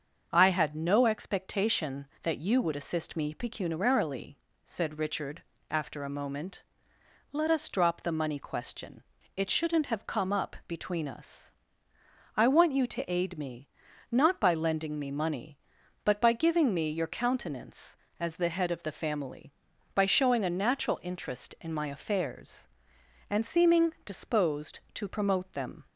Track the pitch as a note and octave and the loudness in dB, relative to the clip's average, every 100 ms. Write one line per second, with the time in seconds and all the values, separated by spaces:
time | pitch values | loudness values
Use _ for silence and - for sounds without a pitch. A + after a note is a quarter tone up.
0 | _ _ _ E3 F#3+ F#3 D3+ D3+ E3 G#3 | _ _ _ 4 6 6 0 2 4 4
1 | A#3+ G#3+ - F#3+ - G#3 G#3+ - D3 C#3 | 4 0 -4 -4 -2 -2 0 0 -2 -6
2 | C#3 _ E3 B2+ E3+ B3+ F3 C#3+ - F3 | -10 _ -4 -2 2 2 2 -2 -4 -4
3 | - E3 D3+ D#3 A#3+ - F3 D#3+ A3 C4 | -2 -2 -4 -4 -8 -2 -2 0 0 2
4 | D#3+ C3+ - - _ _ - - D#3+ D3+ | 0 -4 -10 -18 _ _ -14 -4 -4 -2
5 | D3+ - C#3+ D#3 _ _ _ D#3 D3+ D3 | -4 -2 -6 -8 _ _ _ -4 -4 -6
6 | C#3 C#3+ C#3+ C#3+ F3+ - _ _ _ _ | -4 -4 -4 -4 -6 -10 _ _ _ _
7 | _ _ _ D4 D#4 D#4+ - - E3+ - | _ _ _ -2 0 0 0 2 2 2
8 | F3 D#3+ D#3 C#3+ - B2+ - - - - | -2 0 0 -2 -4 -4 -4 -6 -10 -14
9 | _ _ _ - G3 - E4 E4 C#4+ G#3+ | _ _ _ -4 0 2 2 0 0 -4
10 | - A3 F#3 G3+ C3 - - E3 - F3 | -2 -2 0 0 -2 -8 -10 -8 -4 -4
11 | D3 - - - - _ _ _ _ _ | -4 -8 -12 -14 -16 _ _ _ _ _
12 | _ _ - - A#3+ D4 E4+ C4+ B3 - | _ _ -8 2 4 6 4 4 0 -2
13 | - F3+ F#3 D#3+ C#3 B2 - _ - - | -2 0 -2 -4 -8 -8 -16 _ -20 -20
14 | _ A#3+ D4+ - F#3 E3 D#3+ D#3+ D#3 D3+ | _ 4 4 4 2 4 2 0 -2 -4
15 | C#3+ C#3+ D#3+ C#3 - - _ _ _ _ | -4 -2 -2 -2 -8 -18 _ _ _ _
16 | - G3+ A#3 A#3 E4 E4 C#4 F3+ D#3 D#3+ | 0 4 4 4 2 4 2 2 0 0
17 | D#3+ - A#3+ B3+ F3 C3+ G#2 - - - | -4 0 0 0 -4 -8 -10 -12 -14 -16
18 | _ _ E3+ D#3 E3+ E3 F3 E3 D#3 - | _ _ -6 -2 -2 0 -2 -2 -4 -4
19 | D#3 D3 C3+ - - _ _ _ _ - | -4 -4 -6 -12 -18 _ _ _ _ 0
20 | G3 - C4 A#3+ F#3+ F3 G#3 C4+ - F#3 | 2 4 4 2 2 2 0 0 0 -2
21 | F3+ F3+ - B2+ - - E3 D#3 D3+ C#3 | -4 -6 -6 -6 -8 -8 -4 -4 -4 -6
22 | - G3+ C#3+ B2 - - - _ _ _ | -2 -2 -2 -6 -12 -12 -14 _ _ _
23 | _ _ - G#3 A3+ E4+ E4+ E4+ E4 - | _ _ -4 -2 0 4 6 6 4 0
24 | - - - A3+ E3+ D3 D3+ - _ - | -10 -10 0 2 2 0 -6 -12 _ -8
25 | G3+ - G3+ F#3+ - - B2+ - - | -6 -2 0 0 -2 -6 -6 -10 -20